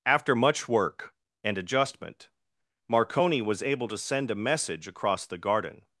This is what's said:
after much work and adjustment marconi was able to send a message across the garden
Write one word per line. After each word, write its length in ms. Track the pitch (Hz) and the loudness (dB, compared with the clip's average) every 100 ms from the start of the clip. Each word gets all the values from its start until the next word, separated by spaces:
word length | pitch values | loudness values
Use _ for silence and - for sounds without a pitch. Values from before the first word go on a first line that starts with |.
after 300 | 123 143 - | 4 2 2
much 320 | 120 131 147 - | 4 4 2 0
work 460 | 113 90 - - _ _ _ | 2 2 -4 -18 _ _ _
and 160 | 107 95 | -4 -4
adjustment 680 | 90 131 135 - - - - _ _ _ _ _ - | -2 0 0 -4 -14 -14 -20 _ _ _ _ _ 0
marconi 500 | 117 113 - 180 143 | 2 4 2 2 2
was 220 | 107 101 | 0 -2
able 260 | 135 139 117 | -2 -4 -4
to 120 | 104 | -6
send 320 | - 139 131 | -4 -4 -2
a 40 | |
message 520 | 104 117 151 - 80 92 | -4 -2 -2 -2 -6 -10
across 400 | - 104 95 - | -4 -2 -2 -4
the 100 | 90 | -6
garden 480 | 98 107 90 - _ _ | -2 -2 -2 -12 _ _